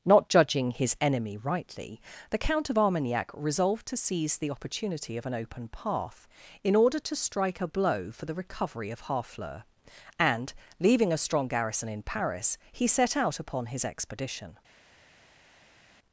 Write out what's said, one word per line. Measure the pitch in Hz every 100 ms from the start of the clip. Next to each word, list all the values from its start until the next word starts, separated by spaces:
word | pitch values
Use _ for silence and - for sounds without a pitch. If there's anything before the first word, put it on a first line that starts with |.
"Not | 170 196 -
judging | 180 151 143 123
his | 120 127 -
enemy | 147 131 107 104
rightly, | 127 175 - - - 214 - - -
the | 220
Count | - 311 302
of | 214
Armagnac | 208 175 127 120 -
resolved | - 151 151 185 220 -
to | 254
seize | - 180 151 -
the | 147
opportunity | 139 - - 214 160 -
of | 117
an | 127
open | 120 113 - 117
path, | - 220 147 85 - - - - -
in | 196
order | 208 240 302
to | -
strike | 311 - 202 190 180
a | 170
blow | 190 190 107 90
for | -
the | 156
recovery | 160 180 - 185 117 104
of | 117
Harfleur; | - 131 - - 85 73 - _ - - - -
and, | 160 117 131 - - -
leaving | 185 247 202
a | 160
strong | - 151 131
garrison | 120 113 - 113
in | 107
Paris, | - 110 170 90 - - -
he | - 247
set | - 247 294
out | 202 -
upon | 147 131 117
his | 127
expedition. | 120 - - - 131 - 92 - _ - _ - - - - - - - - - - - _